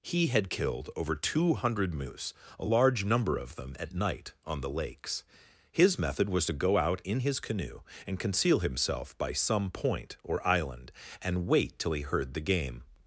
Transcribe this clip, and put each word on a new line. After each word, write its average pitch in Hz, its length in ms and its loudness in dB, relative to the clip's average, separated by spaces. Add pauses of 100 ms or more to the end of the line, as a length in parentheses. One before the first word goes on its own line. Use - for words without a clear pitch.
He 170 240 2
had 113 220 2
killed 65 460 -2
over 78 200 0
two 165 380 2
hundred 104 400 0
moose, - 400 -6 (240)
a - 80 -4
large 117 400 4
number 101 320 2
of 64 180 -8
them 65 240 -8
at 82 140 -8
night 90 400 -2 (120)
on 78 160 -4
the 67 80 -4
lakes. 71 540 -6 (480)
His 180 280 4
method 82 280 2
was 87 200 2
to 80 80 0
go 92 240 2
out 85 260 0
in 113 160 -2
his 135 220 -2
canoe 67 420 -4 (240)
and 92 140 -4
conceal 98 400 2
himself 64 580 -2
by 69 140 -4
some 101 380 0
point - 540 -4
or 82 220 -2
island, 67 460 0 (280)
and 90 280 0
wait - 300 2
till 82 140 0
he 73 100 0
heard 67 320 -2
the - 60 -2
game. 76 440 -2 (220)